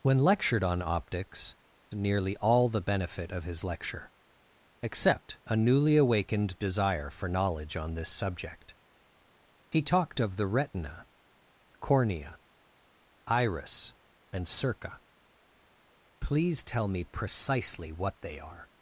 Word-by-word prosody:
When 135 Hz, -1 st, +5 dB
lectured 135 Hz, -, +4 dB
on 90 Hz, -1 st, 0 dB
optics, 85 Hz, -1 st, -5 dB, 0.4 s
nearly 100 Hz, -1 st, -1 dB
all 120 Hz, +3 st, +4 dB
the 110 Hz, -5 st, -3 dB
benefit 95 Hz, -2 st, -3 dB
of 90 Hz, -2 st, -5 dB
his 85 Hz, -1 st, -5 dB
lecture, -, -, -6 dB, 0.7 s
except -, -, +2 dB
a 110 Hz, -, -1 dB
newly 140 Hz, +7 st, +5 dB
awakened 105 Hz, -7 st, +2 dB
desire 95 Hz, -7 st, -1 dB
for 95 Hz, -, -7 dB
knowledge 90 Hz, -4 st, -2 dB
on 80 Hz, -1 st, -5 dB
this 80 Hz, -1 st, -3 dB
subject. 90 Hz, -3 st, -3 dB, 1.0 s
He 160 Hz, -, +3 dB
talked 165 Hz, -2 st, +1 dB
of 100 Hz, -5 st, -2 dB
the 105 Hz, -2 st, 0 dB
retina, 95 Hz, -, -3 dB, 0.7 s
cornea, 105 Hz, -, 0 dB, 0.9 s
iris, 115 Hz, -1 st, +1 dB, 0.4 s
and 90 Hz, -3 st, -6 dB
circa -, -, +1 dB, 1.2 s
please 155 Hz, -1 st, +1 dB
tell 115 Hz, -4 st, -1 dB
me 95 Hz, -3 st, -3 dB
precisely 80 Hz, -1 st, +2 dB
what 95 Hz, +5 st, -4 dB
they -, -, -10 dB
are. -, -, -17 dB
100 Hz, 120 wpm, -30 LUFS, 90-120 Hz, 1.2 s, When